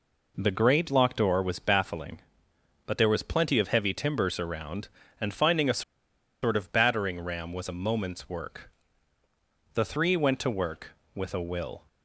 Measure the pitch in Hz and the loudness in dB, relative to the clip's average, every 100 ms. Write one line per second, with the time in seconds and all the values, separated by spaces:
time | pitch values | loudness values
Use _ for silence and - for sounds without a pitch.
0 | _ _ _ - 98 95 117 147 170 139 | _ _ _ 0 0 4 2 2 2 2
1 | 123 - 101 92 95 90 - 98 92 82 | 2 2 2 2 0 -2 2 2 2 -6
2 | 76 - _ _ _ _ _ _ - - | -8 -14 _ _ _ _ _ _ -8 2
3 | 110 107 - 160 165 123 98 120 101 - | 4 4 0 0 2 2 2 0 0 -2
4 | 147 143 92 - 85 80 76 90 98 _ | -2 0 0 -2 -4 -6 -6 -8 -8 _
5 | - _ 107 - 156 170 143 123 - _ | -20 _ -6 0 2 2 0 0 -4 _
6 | _ _ _ _ 120 104 92 113 120 117 | _ _ _ _ 0 0 0 2 2 2
7 | 98 87 87 85 85 90 90 90 98 113 | -2 -4 -6 -6 -6 -6 -6 -4 -2 0
8 | 95 90 - 85 - - - _ _ _ | -2 -6 -8 -8 -8 -14 -20 _ _ _
9 | _ _ _ _ _ _ _ - 110 147 | _ _ _ _ _ _ _ -2 -2 0
10 | 170 180 143 131 135 98 87 80 - _ | 2 4 2 2 -2 0 -2 -4 -16 _
11 | _ 98 92 92 87 87 69 62 _ _ | _ -6 -4 -4 -4 -4 -6 -10 _ _